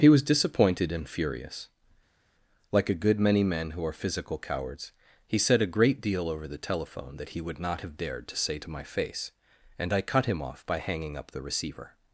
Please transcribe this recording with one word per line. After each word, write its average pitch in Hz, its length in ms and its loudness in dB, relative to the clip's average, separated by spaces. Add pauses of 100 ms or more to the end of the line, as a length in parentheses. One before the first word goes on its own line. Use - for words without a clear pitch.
He 147 80 12
was 143 140 10
disappointed 98 680 2
and 82 160 -6
furious; - 600 -6 (1040)
like 101 160 4
a 104 40 2
good 104 280 2
many 104 240 6
men 82 260 -2
who 82 140 -4
are 78 80 -2
physical 82 440 -4
cowards, 67 540 -8 (340)
he 110 140 -2
said 117 220 4
a 107 40 4
great 110 360 4
deal 92 260 -2
over 78 180 -4
the 73 120 -8
telephone 71 580 -6
that - 140 -8
he 85 120 -6
would 80 160 -6
not 87 260 -4
have 76 140 -10
dared 67 300 -6
to - 80 -14
say 73 240 -4
to 80 100 -10
my 73 140 -8
face, - 480 -6 (480)
and 87 140 -2
I 98 80 2
cut 131 240 2
him 92 160 0
off 67 260 -10
by 82 120 -2
hanging 80 380 -4
up - 140 -12
the 67 100 -8
receiver. 71 520 -8 (200)